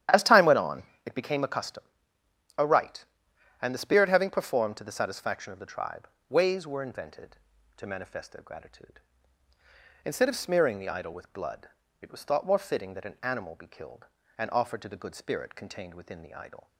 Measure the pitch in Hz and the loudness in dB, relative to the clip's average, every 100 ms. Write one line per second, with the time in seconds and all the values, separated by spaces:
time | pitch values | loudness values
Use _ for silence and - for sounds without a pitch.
0 | - 202 - 220 170 123 82 67 - _ | 6 4 10 10 10 6 4 -6 -14 _
1 | - - - 147 139 - - - _ _ | -10 -8 -4 -2 -2 -4 -6 -14 _ _
2 | _ _ _ _ _ - 147 147 - - | _ _ _ _ _ -2 4 4 2 -16
3 | _ _ _ _ _ _ 123 127 - 202 | _ _ _ _ _ _ -6 -6 4 4
4 | 196 185 190 - - 127 107 104 104 - | 6 4 2 -2 -2 0 0 -4 -12 -6
5 | 101 98 110 98 - 92 98 - 50 50 | -6 -4 -6 -6 -10 -14 -12 -8 -8 -8
6 | - _ _ 147 185 190 156 139 131 101 | -18 _ _ 2 2 0 -6 -8 -8 -10
7 | 78 - - _ _ _ _ _ 104 95 | -12 -16 -20 _ _ _ _ _ -8 -8
8 | 92 85 - - - 82 - - - _ | -8 -12 -12 -18 -14 -16 -16 -20 -20 _
9 | _ _ _ _ _ _ _ _ - _ | _ _ _ _ _ _ _ _ -20 _
10 | - - 262 - - 175 147 101 95 90 | -8 0 0 0 0 4 4 2 -6 -6
11 | 85 87 - 101 80 - - _ _ _ | -8 -12 -14 -8 -8 -8 -18 _ _ _
12 | - 127 - 147 185 196 - 127 95 95 | -20 -18 -2 -2 2 0 0 -4 -4 -10
13 | 101 82 127 127 87 82 85 - 73 58 | -12 -8 -6 -6 -8 -16 -20 -16 -16 -16
14 | - _ _ - 110 120 117 110 104 98 | -20 _ _ -10 -2 -2 -2 -6 -10 -12
15 | 98 - - 98 64 - 101 - 90 85 | -12 -12 -6 -6 -6 -14 -14 -14 -14 -16
16 | 87 90 80 - - - _ | -16 -16 -16 -18 -18 -20 _